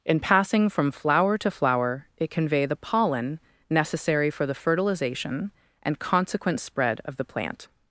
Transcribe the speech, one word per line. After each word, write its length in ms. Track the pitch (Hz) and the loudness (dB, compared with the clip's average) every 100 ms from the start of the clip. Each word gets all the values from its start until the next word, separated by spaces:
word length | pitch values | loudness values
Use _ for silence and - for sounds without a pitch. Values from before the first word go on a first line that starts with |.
In 140 | - 160 | 0 -2
passing 500 | - 190 196 214 208 | 4 4 4 2 2
from 220 | - 143 | 2 -2
flower 460 | - 151 151 190 208 | 0 2 4 2 0
to 140 | 208 | -2
flower 560 | - 135 123 123 131 - _ | 0 2 2 0 -4 -10 _
it 140 | 160 | -4
convey 340 | - 156 147 | -2 0 2
the 100 | 139 | 0
pollen 640 | 147 - 226 214 127 123 156 _ _ _ | -4 -2 2 2 0 -4 -8 _ _ _
necessary 600 | 160 156 170 - 151 147 | 0 0 -2 0 2 0
for 160 | - | 0
the 100 | 139 | -4
fertilization 960 | 135 165 165 202 185 131 127 127 135 202 _ _ _ | -2 0 0 0 -2 -4 -4 -6 -6 -6 _ _ _
and 160 | - 151 | -6 -6
consequent 600 | - 180 185 208 185 156 | 0 0 0 -2 -2 -4
spread 420 | - - 123 113 | -6 -2 0 -2
of 120 | - 135 | -8 -8
the 80 | |
plant. 420 | 127 120 87 - - _ _ | -6 -6 -6 -10 -16 _ _